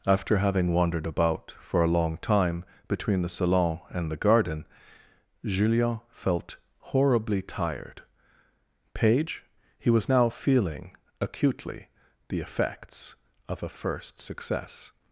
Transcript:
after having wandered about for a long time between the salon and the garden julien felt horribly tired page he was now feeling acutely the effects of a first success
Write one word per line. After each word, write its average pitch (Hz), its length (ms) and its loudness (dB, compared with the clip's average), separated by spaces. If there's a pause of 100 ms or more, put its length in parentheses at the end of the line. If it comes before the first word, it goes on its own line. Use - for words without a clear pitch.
after 98 320 2
having 95 360 2
wandered 85 320 2
about 82 540 0
for - 240 0
a 82 40 4
long 82 300 2
time 90 480 0 (220)
between 98 340 0
the 87 80 0
salon 87 600 2
and 85 220 -4
the 78 60 -4
garden 92 480 2 (800)
julien 113 640 0
felt - 480 -4 (220)
horribly 113 640 2
tired 73 600 -6 (920)
page 120 500 0 (340)
he - 120 0
was 117 180 4
now 123 220 4
feeling 92 680 0 (240)
acutely - 680 -2 (420)
the 85 100 -2
effects - 760 -6 (320)
of 90 160 -6
a 82 60 -6
first - 500 -6
success - 720 -6 (200)